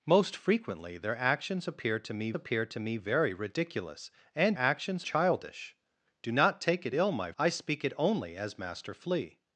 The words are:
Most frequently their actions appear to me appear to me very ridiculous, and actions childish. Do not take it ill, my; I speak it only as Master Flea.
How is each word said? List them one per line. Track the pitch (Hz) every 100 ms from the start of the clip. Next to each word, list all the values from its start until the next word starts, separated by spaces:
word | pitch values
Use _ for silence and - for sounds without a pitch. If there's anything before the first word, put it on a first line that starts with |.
Most | - 185 196
frequently | - - 226 226 82 87 87
their | 104
actions | 117 127 143 - 190 170
appear | - 113 110
to | -
me | 107 110
appear | 127 - 113 113
to | 117
me | 110 113
very | 95 135 143
ridiculous, | 92 104 160 165 113 87 73 - _ _
and | 143 196
actions | 170 127 147 - 180
childish. | - 151 180 143 73 - - _ _ _ _ _
Do | 117
not | 120 180 -
take | - 180
it | 127
ill, | 139 202
my; | 135 87 -
I | 165
speak | - - 151
it | 139 -
only | 165 208 87
as | 85 104 -
Master | 92 85 -
Flea. | 95 175 175 87 _ _